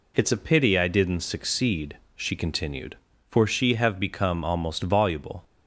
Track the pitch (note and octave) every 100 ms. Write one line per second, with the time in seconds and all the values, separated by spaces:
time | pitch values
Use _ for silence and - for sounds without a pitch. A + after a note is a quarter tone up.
0 | _ - A2+ A2+ - D#3+ B2+ F#2 F2+ G2
1 | F#2 F2 - - - - B2+ E2+ D2 -
2 | _ - - F#2 E2 - D2 C2+ - -
3 | _ _ _ A#2 A2 - B2+ A#2 A#2+ F#2+
4 | G2 - F#2+ E2+ D#2+ E2+ E2 - F2+ G2+
5 | G#2 D#2 - F#2 _ _